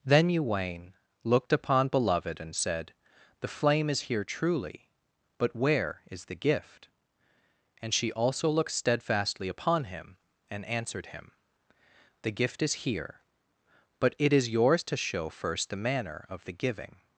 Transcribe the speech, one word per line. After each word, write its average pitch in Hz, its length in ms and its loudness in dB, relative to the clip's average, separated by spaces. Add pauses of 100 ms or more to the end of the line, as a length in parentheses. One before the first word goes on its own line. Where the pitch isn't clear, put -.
Then 156 280 6
Ywain 95 640 -2 (300)
looked 120 300 4
upon 135 360 2
beloved 90 500 0
and 82 160 -12
said: 82 380 -4 (480)
The - 60 -4
flame 151 400 2
is 143 220 -4
here 107 140 0
truly, - 640 -4 (480)
but 120 180 0
where 120 560 0
is - 180 -12
the 87 100 -10
gift? - 500 -2 (960)
And 110 100 -4
she - 200 0
also 127 360 0
looked 156 220 0
steadfastly 104 800 0
upon 160 360 0
him 92 300 -12 (340)
and 104 180 -8
answered 113 400 -6
him: - 260 -16 (920)
The 113 80 -2
gift 120 320 0
is - 220 -2
here, 95 340 -4 (800)
but 127 200 2
it 147 140 4
is 131 160 4
yours 117 360 4
to - 100 -4
show 82 340 -4
first - 400 -4
the 98 80 -6
manner 107 520 -4
of 95 160 -10
the 92 80 -10
giving. - 480 -6 (160)